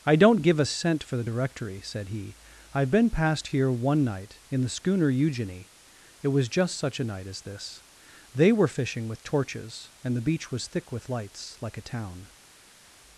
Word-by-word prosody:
"I 150 +1 +6
don't 215 +6 +8
give 175 -2 +5
a 145 - +5
cent 160 +3 0
for 130 - -5
the 120 0 -4
directory," 120 -5 -5
said 100 0 -8
he, 105 -1 -9 0.4
"I've 140 -1 +1
been 230 +2 +6
past 155 -5 0
here 135 -3 +2
one 140 +4 +2
night 100 -4 -6
in 135 - -1
the 125 - +1
schooner 180 +1 +1
Eugenie; 120 - -1 0.5
it 140 - -1
was 135 -4 +2
just 180 +3 +1
such 145 -3 -3
a 135 - -1
night 100 -3 -8
as 95 -1 -10
this; 100 +1 -11 0.5
they 160 - +7
were 200 -8 +5
fishing 120 -3 -4
with 110 - -10
torches, 120 -6 -4
and 125 -1 -1
the 120 +3 -3
beach 160 -3 -1
was 125 - -4
thick 175 - -6
with 120 0 -8
lights 115 -6 -8
like 115 -1 -9
a 100 -5 -12
town." 100 -5 -10
125 Hz, 195 wpm, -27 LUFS, 110-150 Hz, 0.5 s, don't